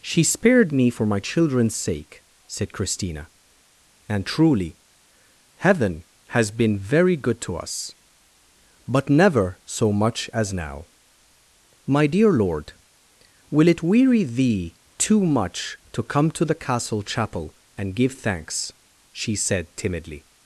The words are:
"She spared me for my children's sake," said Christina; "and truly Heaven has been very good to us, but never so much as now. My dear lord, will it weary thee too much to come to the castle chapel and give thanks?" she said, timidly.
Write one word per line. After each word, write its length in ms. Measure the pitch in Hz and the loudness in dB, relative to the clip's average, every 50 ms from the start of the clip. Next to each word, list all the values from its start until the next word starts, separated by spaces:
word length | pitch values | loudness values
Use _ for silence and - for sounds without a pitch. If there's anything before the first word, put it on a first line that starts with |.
"She 220 | - - - 170 156 | -10 -2 0 2 2
spared 480 | - - - - 233 254 247 226 160 | 2 0 2 2 4 6 6 4 4
me 180 | 147 131 127 120 | 2 2 2 2
for 160 | - - 113 | 2 0 -2
my 140 | 104 104 98 | 0 0 -2
children's 560 | - - - 165 170 156 131 123 117 110 - | -4 -2 0 0 0 2 2 2 2 0 0
sake," 480 | - - - 87 76 78 _ - - _ _ _ _ _ | -4 -6 -6 -6 -6 -8 _ -20 -20 _ _ _ _ _
said 260 | - - - 104 90 - | -16 -8 -8 -8 -8 -4
Christina; 560 | - 101 - - - 104 90 78 76 80 - _ _ _ _ _ _ _ _ _ _ _ _ _ _ _ - | -6 -4 -4 -4 -6 -6 -8 -8 -10 -12 -16 _ _ _ _ _ _ _ _ _ _ _ _ _ _ _ -6
"and 160 | 107 101 92 | -4 -4 -4
truly 540 | - - - 160 160 139 101 90 80 - _ _ _ _ _ _ _ _ _ _ _ _ _ _ _ _ | -4 0 2 4 4 4 2 -2 -6 -10 _ _ _ _ _ _ _ _ _ _ _ _ _ _ _ _
Heaven 480 | _ - 175 202 160 117 95 82 80 - _ _ _ _ _ | _ 2 2 2 2 0 -2 -2 -6 -12 _ _ _ _ _
has 200 | - 123 113 107 | 0 0 0 0
been 300 | 110 113 117 107 104 101 | 0 0 2 2 2 -2
very 360 | 98 98 131 160 180 185 180 | -2 0 2 2 4 2 0
good 240 | 147 - 127 113 - | 0 -2 -4 -4 -4
to 140 | - - 90 | -6 -8 -8
us, 380 | 78 - - - - - - - _ _ _ _ _ _ _ _ _ _ _ _ _ _ _ _ _ _ | -8 -8 -10 -10 -10 -10 -12 -16 _ _ _ _ _ _ _ _ _ _ _ _ _ _ _ _ _ _
but 240 | - 120 135 - - | -2 -2 0 2 4
never 480 | 139 147 185 208 151 117 95 90 90 _ _ | 4 6 6 6 4 2 0 0 -4 _ _
so 280 | - - - 120 107 | -12 -4 0 0 2
much 360 | 101 101 107 113 - - - - - | 2 2 2 0 0 -4 -10 -6 -4
as 200 | 113 110 98 95 | -4 -4 -2 -4
now. 340 | 90 80 73 69 71 - _ _ _ _ _ _ _ _ _ _ _ _ _ _ _ _ _ _ _ _ | -6 -8 -8 -10 -14 -16 _ _ _ _ _ _ _ _ _ _ _ _ _ _ _ _ _ _ _ _
My 220 | - 135 143 151 | 0 2 2 2
dear 240 | 147 151 196 226 214 | 2 4 4 4 4
lord, 420 | 180 120 101 90 80 76 78 - - _ _ _ _ _ _ _ _ _ _ _ _ _ _ _ | 4 4 2 0 0 -4 -8 -12 -20 _ _ _ _ _ _ _ _ _ _ _ _ _ _ _
will 160 | 147 147 160 | 2 4 4
it 160 | 175 170 - 165 | 4 4 2 0
weary 400 | 165 202 240 262 262 247 220 185 | 2 4 4 6 6 4 4 2
thee 500 | 127 117 127 131 123 110 95 87 85 _ _ _ _ _ | 0 0 0 2 2 2 0 -2 -6 _ _ _ _ _
too 260 | - - - 214 214 190 | -6 0 2 2 4 4
much 540 | 170 143 120 98 87 - - - - - - _ - | 2 2 2 0 -2 -6 -8 -10 -10 -12 -14 _ -8
to 100 | - - | -8 -8
come 300 | 113 - - 143 151 160 | -6 -2 0 2 2 2
to 140 | - - 170 | 0 -2 -2
the 100 | 156 151 | -2 -2
castle 480 | - - - 127 120 - - 113 104 98 | -4 -2 -4 -2 -2 -2 -4 -4 -6 -4
chapel 500 | - - - 110 - - 92 80 73 _ _ _ _ _ | -4 -4 -4 -4 -4 -4 -8 -8 -8 _ _ _ _ _
and 180 | - 101 95 92 | -8 -6 -6 0
give 180 | 110 127 131 131 | 0 0 0 -2
thanks?" 600 | - - 113 95 82 78 - - - - - _ _ _ _ _ _ _ _ | -4 -4 -4 -4 -4 -6 -8 -8 -8 -8 -8 _ _ _ _ _ _ _ _
she 240 | _ - - 117 107 | _ -10 -6 -6 -4
said, 420 | 98 - - 104 90 82 - _ | -4 -2 -2 -2 -4 -4 -8 _
timidly. 480 | - - 98 90 82 78 82 76 71 _ _ _ _ _ | -8 -6 -6 -6 -6 -10 -12 -16 -18 _ _ _ _ _